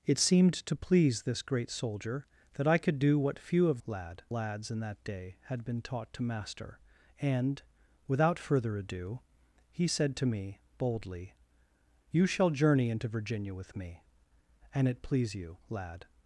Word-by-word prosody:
It 140 -2 +3
seemed 185 -1 +8
to 160 +2 -3
please 145 - +4
this 125 -2 -2
great 125 -4 -2
soldier 120 +1 -5 0.3
that 140 0 -1
I 160 +2 +8
could 165 -4 0
do 145 +1 +5
what 140 -1 0
few 175 0 +3
of 145 -7 +1
lad 90 -6 -9
lads 110 -1 -5
in 110 - -4
that 105 -2 -8
day 95 -2 -9
had 125 -2 -7
been 120 -2 -4
taught 115 -2 -8
to 125 - -5
master, 115 -6 -7 0.4
and, 135 0 0 0.5
without 155 +6 +3
further 120 -8 0
ado, 95 +4 -8 0.5
he 175 0 0
said 150 -5 +1
to 135 - -1
me 100 -5 -3 0.2
boldly: 100 - -5 0.8
"You 170 +4 +5
shall 185 -1 +3
journey 145 -4 +5
into 115 +2 -3
Virginia 105 -3 -5
with 95 +2 -12
me, 85 -4 -11 0.7
an' 135 -1 +3
it 125 -1 -2
please 125 -7 0
you, 90 -2 -11
lad. 90 -6 -9
120 Hz, 165 wpm, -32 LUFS, 105-140 Hz, 0.8 s, seemed